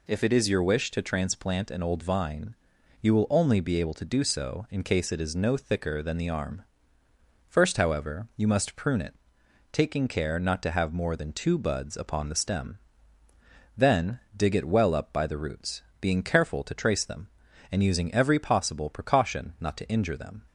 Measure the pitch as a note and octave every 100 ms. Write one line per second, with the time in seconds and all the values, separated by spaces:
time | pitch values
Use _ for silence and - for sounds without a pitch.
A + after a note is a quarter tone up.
0 | - G#2+ A2+ B2 G#2 F#2+ F2 A#2+ - -
1 | - F#2 F#2 - G2 F#2 - F2+ E2+ E2+
2 | E2+ F#2+ D#2+ D2+ A2 - _ _ _ _
3 | A2 A2 G#2 C#3+ D#3 G#2 E2 E2+ E2 D#2
4 | D#2+ B2+ C#3+ - C2 E2+ - G2 E2 F#2
5 | - E2 D#2+ E2+ G#2 C3+ _ G#2 - D2+
6 | D#2 E2 E2+ D#2+ C#2+ F2 _ _ _ _
7 | _ _ _ _ _ - F3+ - E2+ D2+
8 | D2+ D2+ A2 - G#2+ G2+ - - D3 B2
9 | D#2 _ _ _ _ _ _ - D3+ C#3+
10 | B2+ - D#2 E2 F#2 F#2 E2+ E2 D#2+ E2+
11 | E2+ D#2+ D2+ - E3 E3+ F2 C2+ C#2+ -
12 | D2 D#2 D2 D2+ - F2+ C2 G2 _ _
13 | _ _ _ _ _ - _ - C3+ F#2+
14 | F2 B2 _ G2+ G2+ F#2+ D2 G#2+ G#2 D2+
15 | - D#2 D#2 D2+ D2+ - - - - _
16 | F#2+ F#2 - E3 E3 C#2+ - - A2+ G2+
17 | - - G2 _ _ - - F#2+ G2 F2
18 | F2 A#2 C3 D3+ - G#2+ - D2+ D2+ -
19 | - C#3 A#2 - - - D#2+ - - A2+
20 | F2 D2+ - G#2 -